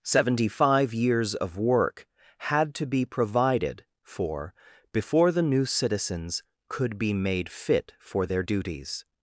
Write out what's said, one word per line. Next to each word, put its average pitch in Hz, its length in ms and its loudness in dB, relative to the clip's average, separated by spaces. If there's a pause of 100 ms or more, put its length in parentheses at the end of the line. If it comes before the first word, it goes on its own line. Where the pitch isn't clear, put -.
Seventy 117 440 2
five 139 460 2
years 117 420 2
of 90 220 -6
work 113 500 0 (320)
had 147 360 0
to 156 100 -4
be 127 200 0
provided 120 800 0 (180)
for 78 500 -6 (380)
before 160 400 4
the 170 120 0
new 135 220 2
citizens 101 760 -2 (260)
could 117 280 -4
be 104 160 0
made 95 360 0
fit - 500 -2
for - 260 -2
their 92 180 -2
duties. 90 640 -4 (180)